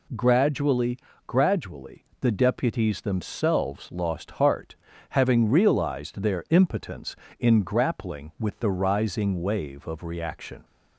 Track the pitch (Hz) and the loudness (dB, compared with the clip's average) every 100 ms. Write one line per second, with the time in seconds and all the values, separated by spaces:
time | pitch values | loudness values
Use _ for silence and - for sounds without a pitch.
0 | _ 113 123 123 147 143 143 123 120 123 | _ -2 2 4 2 0 0 2 0 -4
1 | _ _ - 123 156 196 98 71 65 62 | _ _ -2 2 2 0 -4 -12 -14 -16
2 | _ _ 123 101 123 - 123 120 110 101 | _ _ -2 4 2 2 -2 2 0 0
3 | 104 95 - - 160 156 69 - - 90 | -2 -4 -4 -4 0 0 -2 -8 -10 -4
4 | 85 80 - - 139 101 - - _ - | -2 -4 -8 0 2 2 -6 -20 _ -20
5 | _ 139 127 120 110 143 214 113 78 67 | _ 0 4 4 4 4 4 2 0 -4
6 | 76 - 104 90 - 170 190 - - 67 | -10 -4 -2 -2 2 4 4 0 -8 -10
7 | - - - - 120 113 90 107 139 - | -12 -16 -20 -2 4 4 2 0 0 -2
8 | 95 73 76 _ 107 - 104 92 95 104 | -8 -8 -12 _ -6 -2 -2 0 0 0
9 | 110 104 101 90 90 107 73 69 85 80 | -2 -2 -2 0 -2 -2 -4 -10 -10 -8
10 | 82 85 82 73 - - _ _ _ | -8 -6 -6 -8 -16 -16 _ _ _